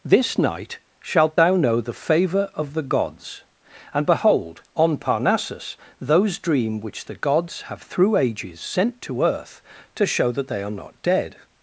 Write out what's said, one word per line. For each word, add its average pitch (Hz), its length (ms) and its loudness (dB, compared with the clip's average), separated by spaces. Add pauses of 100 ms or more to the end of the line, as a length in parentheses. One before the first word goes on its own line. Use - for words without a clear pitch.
This 202 360 2
night 90 400 -2 (200)
shalt 156 380 2
thou 180 220 4
know 120 240 2
the 113 120 -6
favour 180 600 0
of 147 200 -6
the 156 80 -2
Gods, 107 600 -4 (500)
and 147 140 0
behold 135 560 2 (140)
on 160 200 4
Parnassus - 800 -2 (240)
those 165 380 2
dream 113 400 0
which 104 280 -10
the 107 100 -10
Gods 160 460 -2
have - 200 -10
through 202 340 0
ages 107 440 -2
sent 233 400 -2
to 135 240 -4
Earth - 360 -4 (360)
to 202 100 2
show 123 240 0
that 131 160 -4
they 101 160 -4
are 101 80 -4
not 82 320 -10
dead. 147 320 0 (280)